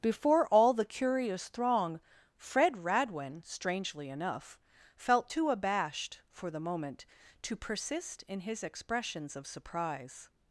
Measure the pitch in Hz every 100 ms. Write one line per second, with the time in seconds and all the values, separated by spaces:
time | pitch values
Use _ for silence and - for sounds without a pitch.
0 | 226 214 294 320 - 214 233 226 214 -
1 | 262 262 240 185 - - 240 233 170 165
2 | _ - _ _ - 262 339 226 170 208
3 | 262 160 139 156 - - 185 185 185 151
4 | 143 139 180 131 - - _ - - _
5 | - 247 - 320 311 226 196 202 156 -
6 | - - _ - 180 156 165 175 143 -
7 | - - - _ - 233 - 208 - 311
8 | - - - 196 185 220 - - - 240
9 | 233 165 147 139 139 - - 170 165 139
10 | 131 - - _ _